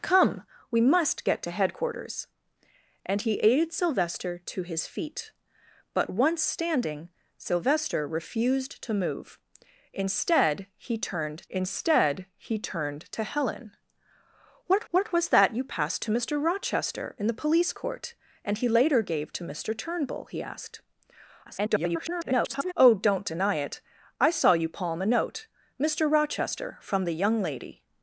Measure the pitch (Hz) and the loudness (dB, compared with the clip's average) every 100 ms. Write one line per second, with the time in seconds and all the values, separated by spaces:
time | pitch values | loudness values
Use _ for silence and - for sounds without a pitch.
0 | - 381 233 180 - - _ 233 240 349 | 4 4 4 0 -12 -20 _ 4 6 4
1 | 311 - - - 170 180 190 - 160 - | 2 -2 -2 -2 -4 -2 -2 0 -4 -4
2 | - - - _ _ _ _ _ _ _ | -8 -10 -12 _ _ _ _ _ _ _
3 | - 202 220 220 214 262 330 - 349 240 | -4 -2 0 4 4 4 2 0 0 2
4 | 170 - 180 175 - - 175 160 - - | -2 -2 -6 -6 -6 -6 -4 -4 -4 -6
5 | 160 - - _ _ _ _ _ _ - | -6 -6 -14 _ _ _ _ _ _ 0
6 | - 185 294 330 - - 330 302 170 151 | 0 2 2 2 -4 -2 0 0 0 -6
7 | 165 _ _ _ - 175 214 302 - 156 | -12 _ _ _ -2 0 2 0 0 -2
8 | 147 160 - 220 240 269 262 - - 208 | -2 -4 -2 0 2 0 -2 -10 -2 0
9 | 175 139 - - _ _ _ _ _ - | 0 -2 -8 -20 _ _ _ _ _ -4
10 | 190 - - 330 165 151 190 _ - 226 | -4 -2 2 4 4 0 -8 _ -4 -4
11 | - 175 151 151 - 190 185 - - 302 | -2 -4 -4 -6 -6 -4 -4 -2 2 4
12 | 151 143 185 _ - 220 - 180 147 147 | 4 0 -8 _ -4 -4 -2 -4 -4 -6
13 | - - 214 294 247 - 202 _ _ _ | -8 -6 -4 0 -2 -2 -12 _ _ _
14 | _ _ _ _ _ _ - 392 - 359 | _ _ _ _ _ _ 0 0 4 0
15 | 403 339 - 233 202 220 269 - 160 - | 2 0 4 4 6 2 -4 -2 -2 -2
16 | - 220 - 294 311 392 - 165 - - | -2 -2 -2 -2 0 -2 -2 -2 -2 -6
17 | - - 208 220 302 330 349 - 170 - | -10 -2 -2 0 2 2 2 -2 -6 -6
18 | - - _ _ - 208 240 226 294 269 | -10 -16 _ _ -4 0 2 4 4 2
19 | 180 156 147 - 170 151 - 226 - 339 | 2 -4 -4 -8 -8 -6 -6 -6 -4 -4
20 | 277 - - 156 143 - - - _ _ | -2 -4 -6 -8 -8 -10 -14 -18 _ _
21 | _ - - - - - 214 208 165 165 | _ -20 -20 -20 -14 -6 0 0 0 -2
22 | - 349 - 247 170 - 359 - 254 226 | -4 -6 0 0 0 -2 -4 4 6 6
23 | 208 196 202 165 202 160 143 - _ _ | 0 0 -4 -2 0 0 -4 -8 _ _
24 | - _ 285 - 233 170 165 - 175 165 | -20 _ 2 4 4 4 0 -4 -4 -2
25 | 196 233 - - - _ _ _ 311 - | 2 2 0 -6 -16 _ _ _ -2 0
26 | 302 302 294 - 139 - - - - 196 | 2 4 2 -2 -4 -4 -8 -10 -4 -2
27 | 175 160 202 226 175 135 80 - _ _ | 0 0 0 2 -2 -4 -10 -14 _ _